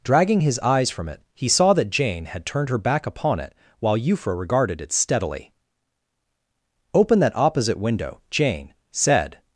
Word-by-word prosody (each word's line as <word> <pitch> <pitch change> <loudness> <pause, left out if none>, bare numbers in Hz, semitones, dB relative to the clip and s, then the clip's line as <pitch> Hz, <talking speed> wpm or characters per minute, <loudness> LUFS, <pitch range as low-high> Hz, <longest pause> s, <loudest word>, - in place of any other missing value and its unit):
Dragging 185 - +4
his 140 -5 +1
eyes 130 -1 +2
from 85 - -9
it, 75 - -13
he 125 - -5
saw 185 +10 +6
that 105 - -1
Jane 95 - -1
had 85 +1 -11
turned 140 +8 -3
her 125 -1 -1
back 100 - -1
upon - - -2
it, - - -11 0.3
while 110 -1 +1
Euphra 155 - -2
regarded 90 -1 -1
it - - -13
steadily. - - -1 1.4
"Open 210 +4 +5
that 185 - +2
opposite 140 -8 +1
window, 110 -1 -4
Jane," 70 -2 -1 0.2
said - - +2
125 Hz, 165 wpm, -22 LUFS, 100-155 Hz, 1.4 s, saw